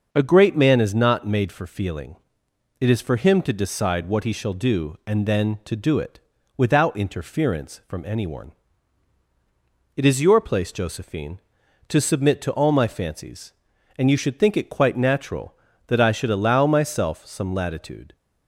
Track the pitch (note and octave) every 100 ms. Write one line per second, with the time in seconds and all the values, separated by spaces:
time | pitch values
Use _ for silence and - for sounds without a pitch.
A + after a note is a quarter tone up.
0 | _ C#3+ C3+ F3+ G3+ D3+ C3+ B2+ G#2+ G#2+
1 | A#2+ A#2+ G#2 G#2 G2 - F#2 - F#2+ D2+
2 | C2 F2 _ _ _ _ _ _ B2 B2
3 | - B2 F#3+ F#3+ D#3 G2+ G2 - G2 F2
4 | E2+ G#2+ A2+ G#2 G#2+ F#2 B2+ G2 D#2 E2
5 | - G#2+ G#2 G#2 G#2+ G#2+ - A2 D3+ C3+
6 | - - _ _ _ - A#2+ C#3+ D#3+ -
7 | G2+ F#2 E2 - D3+ E2 C2+ - _ F#2
8 | E2+ A2+ F#2 C2 A#1 _ _ _ _ _
9 | _ _ _ _ _ _ _ _ _ -
10 | C#3 C3 E3 A3 A3 G#2 E2+ - E2+ -
11 | - E2 D2 F2+ _ _ _ _ _ D3+
12 | - D3 C#3 - - B2+ D3+ C#3+ A2+ -
13 | E2+ D#2 - A#1+ - _ _ _ _ -
14 | C3+ C#3 D3 - G#3 F#3 - - C3+ B2
15 | B2+ C#3 - D#2 G1+ _ _ _ _ A#2+
16 | A2+ A2 A#2+ G2+ G#2+ B2+ C#3+ D3+ C#3+ -
17 | E2+ D#2 - - F#2+ F#2 F2 D#2+ - A1
18 | C#2 _ _ _